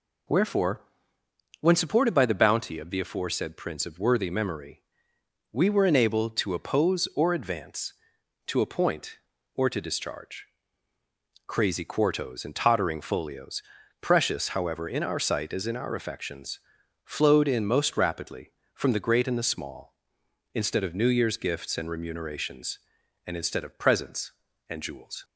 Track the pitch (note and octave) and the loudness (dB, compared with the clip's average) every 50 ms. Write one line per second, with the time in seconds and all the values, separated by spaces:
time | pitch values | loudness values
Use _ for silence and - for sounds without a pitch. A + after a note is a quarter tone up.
0 | _ _ _ _ _ _ C#3 F3+ G#3+ - - G#2+ F2+ F2+ G#2+ - - _ _ _ | _ _ _ _ _ _ 2 2 2 2 0 0 0 0 -2 -4 -10 _ _ _
1 | _ _ _ _ _ _ _ _ _ _ - _ - E3 E3+ - E3+ D3 - A3+ | _ _ _ _ _ _ _ _ _ _ -16 _ 4 4 4 4 2 2 2 4
2 | C4+ B3 F3 D3+ B2+ A#2 G#2+ F2+ A2 G#2 A2 A2+ - - E2 D#2 D#2 E2+ F#2+ F#2 | 4 6 6 4 4 4 4 4 6 6 6 2 0 -4 -8 -8 -6 -4 -2 -2
3 | F2+ - - G2 F2+ F2 - - F2 D#2+ D#2 - - F2 E2 D2 - F2 D2+ F2 | -2 -2 -4 -4 -2 -2 -2 -4 -4 -6 -8 -8 -8 -8 -6 -4 -6 -6 -4 0
4 | G2 A#2+ B2 A2+ G2+ E2+ F2 G#2 A2 F#2+ E2 D2+ C#2+ C#2+ D2+ _ _ _ _ _ | 2 2 4 4 2 0 0 0 0 -2 -2 -6 -8 -14 -16 _ _ _ _ _
5 | _ _ _ _ _ _ _ _ _ _ - A#2+ F3 G3+ G3+ G3+ G3 F#3 D#3 C3 | _ _ _ _ _ _ _ _ _ _ 0 2 2 4 4 4 4 6 6 6
6 | A#2 A2 G#2+ A2 A2 A2+ A2+ - - G2+ F2+ E2+ _ - - C#3 D#3+ F3+ F#3+ F3 | 6 4 4 2 0 0 -2 -4 -2 -2 -2 -2 _ 0 2 2 4 2 2 0
7 | - - - - D#3+ F3 F3 D#3 A2+ F2+ F2 D#2+ - D#2+ - - - - - _ | -2 -2 0 0 2 2 0 -2 -2 -4 -6 -6 -6 -12 -10 -10 -10 -10 -12 _
8 | _ _ _ _ _ _ _ _ _ - - C3 A2 - - - F3+ C#3+ E2 D2+ | _ _ _ _ _ _ _ _ _ -2 0 0 0 0 0 0 2 2 0 -2
9 | - - - _ _ _ _ _ _ _ _ - C3 B2+ - G#2+ E2 E2 - - | -8 -14 -16 _ _ _ _ _ _ _ _ 0 0 0 0 -2 -4 -4 -6 -4
10 | - C#2+ - - - _ - - - _ _ _ _ _ _ _ _ _ _ _ | -6 -8 -10 -10 -14 _ -16 -18 -18 _ _ _ _ _ _ _ _ _ _ _
11 | _ _ _ _ _ _ _ - _ - - - A2 G2 F2+ - E2+ - - - | _ _ _ _ _ _ _ -20 _ -4 0 2 2 2 0 -2 -6 -4 0 2
12 | G#2+ F#2+ E2+ - D2 C2 B1+ - - E2 D2 - - A#2 A#2 A2+ G2 F2 D#2+ D2+ | 2 2 2 -2 -6 -8 -8 -10 -10 -10 -8 0 2 4 4 4 2 0 -2 -4
13 | - - G#2+ F2+ D#2+ D2+ C#2 C2+ C2+ - - - _ - - - - _ _ _ | -2 -2 -2 -2 -2 -4 -8 -10 -12 -12 -12 -12 _ -14 -20 -20 -20 _ _ _
14 | - - F3 E3+ - - D2+ C#2 - - - G2 F2+ E2+ D#2+ D#2 E2 E2 A2 D3 | 2 2 4 4 4 0 -2 -4 -4 -4 -2 -2 -2 -2 -2 -4 -6 -4 -4 -4
15 | E3+ - F#3 D#3+ - - F2+ D2 D#2 D#2+ - F#2+ F#2+ A2+ A#2 B2 - A2+ - F2+ | -4 -4 -4 -4 -2 -2 -2 -2 -2 -4 -6 -4 -4 -4 -6 -6 -6 -6 -6 -6
16 | - - C#2 - - - C#2+ C#2 C#2 - - - _ _ _ _ _ _ _ _ | -6 -8 -10 -8 -10 -12 -12 -12 -12 -14 -14 -14 _ _ _ _ _ _ _ _
17 | _ - - - D3+ D3 D3 D3+ D3 D3 B2+ A2+ G#2+ G2+ A#2 C#3+ C#3+ - - A2 | _ -14 0 4 6 6 6 6 6 4 0 0 2 2 2 2 0 0 2 2
18 | F#2+ E2+ D#2+ - D2+ - D#2 B1+ C2 _ _ _ _ _ _ - - C3+ A2 G#2 | 2 2 2 -4 -10 -12 -12 -14 -14 _ _ _ _ _ _ 0 0 2 2 2
19 | - A#2+ A#2 B2 B2 C3+ B2 A#2+ A2+ - - - D2+ C#2 C2+ C2 C2+ _ _ _ | 2 2 2 2 2 0 -2 -2 -2 -4 -4 -4 -8 -10 -10 -14 -18 _ _ _
20 | _ _ _ _ _ _ _ _ _ _ _ A2+ G#2 - - A2 F#2+ F2 D#2+ F#2+ | _ _ _ _ _ _ _ _ _ _ _ -4 -4 0 0 -2 -2 -2 -2 0
21 | A2+ B2+ B2 A#2+ A#2+ A2+ G#2+ - - F2+ E2+ E2 - - - - E2 E2 E2 E2 | 2 2 2 2 2 0 -2 -2 -2 -2 -2 -2 -4 -8 -6 -6 -4 -6 -6 -6
22 | E2+ E2+ E2 E2+ E2 D#2 D2+ D2 - - C2+ C2 - - - - _ _ _ _ | -6 -6 -6 -6 -6 -8 -6 -6 -6 -8 -8 -10 -10 -10 -10 -12 _ _ _ _
23 | _ _ _ _ _ - F2 E2+ E2 - - F#2 D#2 - _ _ - C3+ A#2+ G2 | _ _ _ _ _ -8 -6 -4 -4 -4 -4 -4 -6 -6 _ _ 4 4 4 4
24 | D2+ - - - - - _ _ _ _ _ _ _ _ F2 D#2+ D2+ D#2+ D2 C2 | 0 -8 -10 -12 -12 -12 _ _ _ _ _ _ _ _ -10 -8 -8 -10 -10 -12
25 | - _ - - - _ _ | -14 _ -14 -14 -14 _ _